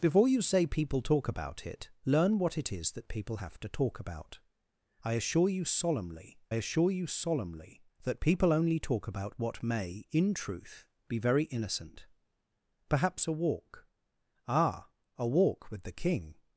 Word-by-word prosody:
"Before 185 - +7
you 260 -2 +4
say 190 -3 +4
people 145 -6 -1
talk 150 +2 +2
about - - -6
it, - - -12
learn 170 +10 +5
what 170 -2 0
it 155 - -2
is 85 -4 -2
that - - -12
people 110 +1 -6
have 85 -6 -11
to - - -8
talk - - -2
about. - - -12 0.6
I 115 - -2
assure 165 - +3
you 185 -3 -2
solemnly 105 - -1
assure 160 - +2
you 185 -3 -3
solemnly, 105 - -4 0.2
that - - -3
people 175 +1 +5
only 165 +1 +3
talk 115 -6 -3
about 100 -1 -7
what 115 -1 -4
may, 105 -4 -3
in 175 +6 +3
truth, 100 - -8 0.2
be 115 - -2
very 125 +6 +4
innocent; 115 - -5 0.8
perhaps 165 +5 +2
a 160 - +1
walk" 160 -1 -3 0.6
"Ah! - - +2 0.3
a 120 - -1
walk 175 +11 +3
with 105 -4 -11
the - - -9
king?" 85 - -2
145 Hz, 165 wpm, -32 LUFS, 110-170 Hz, 0.8 s, Before